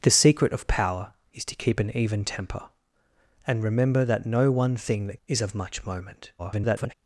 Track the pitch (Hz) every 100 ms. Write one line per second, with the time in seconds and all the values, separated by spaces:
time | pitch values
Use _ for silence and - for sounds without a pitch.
0 | 123 - 151 151 131 120 - - 92 92
1 | 95 _ _ - - - - 107 104 123
2 | 113 104 101 - 92 - - _ _ _
3 | _ _ _ _ - 117 110 113 131 131
4 | 123 - 113 117 135 127 127 123 - 107
5 | 101 104 - 120 101 104 92 - - 92
6 | 95 - - - 87 104 113 101 110 -